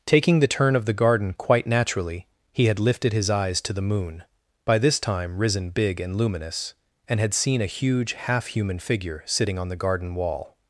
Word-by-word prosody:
Taking 160 Hz, +2 st, +6 dB
the 140 Hz, -, +6 dB
turn 135 Hz, -1 st, +3 dB
of 110 Hz, -, -3 dB
the 115 Hz, -, +1 dB
garden 110 Hz, -3 st, +3 dB
quite 120 Hz, +3 st, +2 dB
naturally, 95 Hz, -7 st, -1 dB, 0.3 s
he 125 Hz, -, +3 dB
had 110 Hz, -2 st, +2 dB
lifted 120 Hz, +1 st, +1 dB
his 110 Hz, -1 st, +1 dB
eyes 95 Hz, -3 st, 0 dB
to 110 Hz, -, -4 dB
the 100 Hz, -, -5 dB
moon, 95 Hz, -5 st, -3 dB, 0.4 s
by 115 Hz, -1 st, +4 dB
this 145 Hz, +5 st, +4 dB
time 90 Hz, -3 st, -4 dB
risen 100 Hz, -5 st, -1 dB
big 100 Hz, -1 st, -1 dB
and 90 Hz, +2 st, -6 dB
luminous, 90 Hz, -8 st, -3 dB, 0.3 s
and 120 Hz, -3 st, 0 dB
had 110 Hz, -2 st, 0 dB
seen 130 Hz, -1 st, +2 dB
a 95 Hz, -4 st, -3 dB
huge, 125 Hz, -4 st, 0 dB
half 120 Hz, -1 st, -2 dB
human 100 Hz, -5 st, -3 dB
figure 90 Hz, -5 st, -4 dB
sitting 100 Hz, -5 st, 0 dB
on 90 Hz, 0 st, -6 dB
the 90 Hz, -, -6 dB
garden 90 Hz, -1 st, -3 dB
wall. 90 Hz, -1 st, -5 dB
105 Hz, 200 wpm, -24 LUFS, 90-120 Hz, 0.4 s, Taking